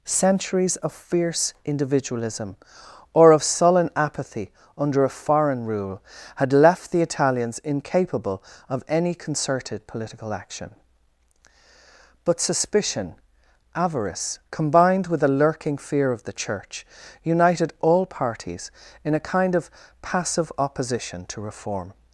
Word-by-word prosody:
Centuries 185 -1 +2
of 160 - -5
fierce 170 0 -1
individualism, 130 -8 -3 0.6
or 160 +1 +11
of 155 -2 +6
sullen 175 -1 +4
apathy 140 -8 -4 0.3
under 140 -1 +1
a 135 - +3
foreign 150 -6 0
rule, 100 -3 -6 0.4
had 135 -1 0
left 160 +6 +6
the 175 - +2
Italians 130 -7 0
incapable 145 - -2 0.2
of 135 -1 -5
any 170 +3 0
concerted 130 - -4
political 110 -1 -10
action; 100 - -11 1.5
but 170 -1 +1
suspicion, 180 - 0 0.6
avarice - - -3
combined 175 +4 +4
with 165 -3 -2
a 145 - +5
lurking 150 +1 +1
fear 140 -1 -1
of 115 - -8
the - - -10
Church, - - -7 0.4
united 165 -1 +3
all 175 +3 +4
parties 115 - -6 0.3
in 150 - 0
a 155 - +1
kind 185 +2 0
of 170 -5 -1 0.3
passive 175 -2 -2
opposition 125 -9 -4
to 110 - -10
reform. 100 -2 -9
145 Hz, 120 wpm, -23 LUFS, 120-170 Hz, 1.5 s, or